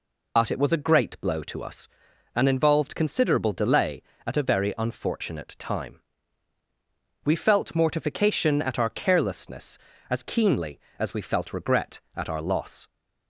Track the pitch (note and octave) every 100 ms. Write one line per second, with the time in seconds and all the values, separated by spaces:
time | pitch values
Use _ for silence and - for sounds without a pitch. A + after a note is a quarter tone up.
0 | _ _ _ A#2 A#2 A#2+ C#3 D#3+ C#3+ D#3
1 | A2+ - F#2 D#2+ D2 - G#1+ - - _
2 | _ _ _ A#2+ C3+ C3+ D3+ D3 D3 -
3 | D3 - A3 B2+ G#2+ F#2+ G#2+ C#3+ F2 C#2
4 | _ _ - D3 C3 G2+ G2+ - A2+ -
5 | F#2+ - - D#2+ - - - G2 C#2 -
6 | _ _ _ _ _ _ _ _ _ _
7 | _ _ C#3+ D#3+ - G3+ - E3 D#3+ D#3
8 | D3+ - G#3 - D#3 C#3+ C3 B2+ A2+ -
9 | - F3+ A2 - - C2 - - _ _
10 | _ B2+ - - G#3+ A2+ D#2 D2 _ _
11 | G#2+ G#2+ - F#2+ - F#2 G#2 B2 - -
12 | _ - E2 D#2 D#2+ F#2 - - - _
13 | _ _